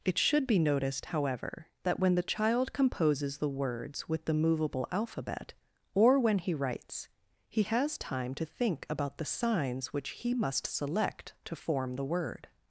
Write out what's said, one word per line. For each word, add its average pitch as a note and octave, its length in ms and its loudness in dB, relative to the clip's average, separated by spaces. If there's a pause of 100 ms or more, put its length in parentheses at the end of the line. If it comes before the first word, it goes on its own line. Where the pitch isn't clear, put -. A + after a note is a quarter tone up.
It F3+ 140 0
should D4 300 2
be G#3 100 4
noticed, C#3 500 2
however, C#3+ 600 -2 (160)
that - 160 0
when F3+ 160 6
the F3+ 80 2
child A#3 500 0
composes D3+ 640 2
the D3 120 0
words C3+ 600 -4
with D#3+ 160 -2
the D#3+ 80 2
movable D#3 580 2
alphabet, - 640 -4 (400)
or B3 260 8
when A3 200 2
he F3 140 -2
writes, - 560 -4 (380)
he - 160 0
has C4 340 0
time B2+ 380 -4
to D#3+ 100 -2
think F#3 440 -2
about C#3+ 280 -2
the C#3+ 80 -4
signs C#3 680 -2
which C#3+ 180 -4
he - 240 -4
must F#3 320 -2
select - 680 -4 (120)
to - 100 -6
form C3 380 -2
the C3+ 120 -2
word. D3+ 420 -4 (220)